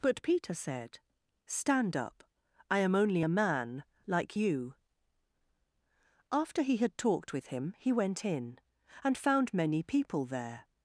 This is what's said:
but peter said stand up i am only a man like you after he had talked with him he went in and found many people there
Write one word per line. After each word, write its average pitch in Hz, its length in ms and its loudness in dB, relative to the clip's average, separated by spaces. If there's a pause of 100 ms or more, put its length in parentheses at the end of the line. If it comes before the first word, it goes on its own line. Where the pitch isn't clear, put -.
but 262 220 0
peter 330 320 0
said 127 440 -8 (460)
stand 254 500 0
up - 280 -4 (480)
i 196 80 4
am 190 160 4
only 196 260 4
a 160 80 2
man 151 560 0 (220)
like 175 320 -2
you 147 380 -2 (1600)
after 302 320 0
he 262 140 2
had 226 200 0
talked - 340 0
with 139 160 -6
him 135 300 -6
he 254 160 0
went 196 320 0
in 127 340 -4 (460)
and 269 120 0
found 269 360 2
many 160 280 2
people 170 440 -2
there 120 400 -8 (200)